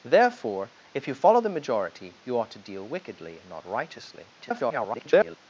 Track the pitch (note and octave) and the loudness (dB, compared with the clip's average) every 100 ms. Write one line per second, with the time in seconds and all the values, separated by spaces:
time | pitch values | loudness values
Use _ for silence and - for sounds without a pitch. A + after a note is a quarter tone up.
0 | A#2+ F3 A#3+ A#3+ A#2 G2 G2 _ - C#3 | 6 6 6 2 -6 -4 -6 _ -10 -8
1 | D3 B2 F#3 A#3+ A3 E3+ C#3 A2+ F2+ - | -6 4 6 6 2 -4 -2 -2 -2 -8
2 | F#2 - B2+ A#2+ A2 G#2+ G2+ G2 G#2 F3 | -18 -16 -6 -4 -4 -10 -14 -14 -10 -12
3 | - F2+ E2 E2 F#2 D#2+ E2+ A2 E3 - | -12 -16 -16 -16 -16 -16 -8 -8 -8 -14
4 | - - E2+ _ - A#3 B2 C3 G2+ A#2+ | -20 -20 -20 _ -10 -4 -4 -4 -6 -8
5 | - F3+ F3+ E3 | 4 4 4 -6